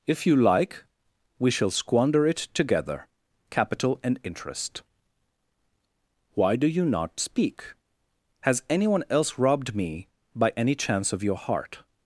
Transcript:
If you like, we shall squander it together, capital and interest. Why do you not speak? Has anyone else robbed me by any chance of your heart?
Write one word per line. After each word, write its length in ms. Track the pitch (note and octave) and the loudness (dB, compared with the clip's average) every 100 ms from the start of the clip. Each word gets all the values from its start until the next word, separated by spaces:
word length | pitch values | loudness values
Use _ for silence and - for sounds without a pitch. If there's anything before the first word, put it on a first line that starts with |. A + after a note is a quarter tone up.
| - | -2
If 180 | D#3+ | 0
you 100 | F#3 | 4
like, 480 | C#3+ A2 F#2 F#3 - _ _ _ _ _ _ | 6 6 4 0 -6 _ _ _ _ _ _
we 140 | B2+ | 0
shall 180 | - G2+ | 2 0
squander 560 | - - A#2 C3+ D3+ | -2 0 2 4 2
it 220 | D3+ D#3+ - | 2 -2 -6
together, 520 | - C#3+ F#2 D2 C#2+ - _ _ _ _ | -4 0 0 -2 -10 -12 _ _ _ _
capital 480 | - G#2+ - B2+ C3 | -2 -2 0 -2 -2
and 180 | B2 B2+ | -4 -4
interest. 580 | F#2+ E2 - B1+ - - _ _ _ _ _ _ _ _ _ _ _ _ _ _ _ | -6 -10 -12 -10 -10 -12 _ _ _ _ _ _ _ _ _ _ _ _ _ _ _
Why 220 | - F#2+ | 0 2
do 100 | A#2+ | 2
you 200 | D3 E3 | 0 0
not 340 | E3+ F#2 E2 - | 0 0 -4 -6
speak? 420 | - - E3+ - - - _ _ _ _ _ _ | -6 -2 -2 -4 -20 -20 _ _ _ _ _ _
Has 220 | C3+ B2 - | -2 -2 -2
anyone 360 | E3+ G#3+ G3 - | -2 2 0 0
else 260 | C#3 D3+ - | -2 -2 0
robbed 380 | C3 C#3+ B2 | 0 0 -2
me 320 | G#2 E2+ D#2+ - _ _ | -4 -4 -6 -12 _ _
by 180 | A#2 A2+ - | 0 0 2
any 160 | A#2 | -2
chance 400 | C#3 - G2+ G2+ | 0 -2 -2 -2
of 100 | G2 | -2
your 140 | G2+ F#2 | -2 -2
heart? 460 | - F2+ - - _ _ | -2 -4 -4 -18 _ _